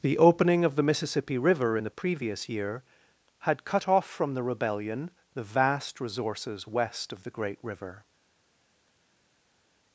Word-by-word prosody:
The 140 Hz, 0 st, +1 dB
opening 175 Hz, +1 st, +7 dB
of 155 Hz, -4 st, +1 dB
the 150 Hz, -, +3 dB
Mississippi 145 Hz, -2 st, 0 dB
River 125 Hz, -7 st, +3 dB
in 110 Hz, -, 0 dB
the 110 Hz, -, -6 dB
previous 125 Hz, -, -4 dB
year 110 Hz, +2 st, -5 dB, 0.6 s
had -, -, 0 dB
cut 200 Hz, -1 st, -1 dB
off 190 Hz, -1 st, +6 dB
from 140 Hz, -3 st, -3 dB
the 125 Hz, -1 st, -3 dB
rebellion 115 Hz, +4 st, -3 dB, 0.2 s
the 130 Hz, -, -6 dB
vast 130 Hz, +7 st, +1 dB
resources 110 Hz, -4 st, -6 dB
west 115 Hz, 0 st, -3 dB
of 95 Hz, -, -13 dB
the -, -, -9 dB
great 105 Hz, -3 st, -6 dB
river. -, -, -11 dB
125 Hz, 145 wpm, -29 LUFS, 110-155 Hz, 0.6 s, opening